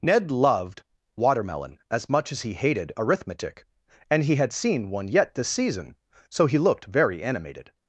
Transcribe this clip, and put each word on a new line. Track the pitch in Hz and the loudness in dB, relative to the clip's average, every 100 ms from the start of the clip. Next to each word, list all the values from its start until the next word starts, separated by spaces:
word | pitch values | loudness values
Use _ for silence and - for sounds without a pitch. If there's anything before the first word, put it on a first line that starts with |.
Ned | 156 226 175 | 4 2 2
loved" | 127 135 104 92 - _ _ _ | 2 4 2 -4 -14 _ _ _
watermelon | - 120 135 95 76 67 69 _ | 0 2 2 -2 -6 -10 -14 _
as | 117 - | -6 0
much | 143 - | -2 -2
as | 143 | -8
he | 117 | -8
hated" | 95 139 117 78 - | -2 0 0 -4 -4
arithmetic, | 113 185 - 87 - - _ _ _ _ _ | -2 -2 -4 -10 -10 -12 _ _ _ _ _
and | 156 | 2
he | 147 143 | 4 2
had | 160 | 0
seen | - 240 156 98 | 0 -2 -2 -2
one | 101 98 | -6 0
yet | 160 - | 0 0
this | - 120 | -2 -4
season. | - 254 101 67 - _ _ _ | -2 -2 -4 -10 -18 _ _ _
So | - 151 | 2 4
he | 147 | 4
looked | 180 - - | 2 0 0
very | 135 131 85 | 2 2 0
animated. | 110 117 76 69 - _ | -4 -6 -8 -14 -20 _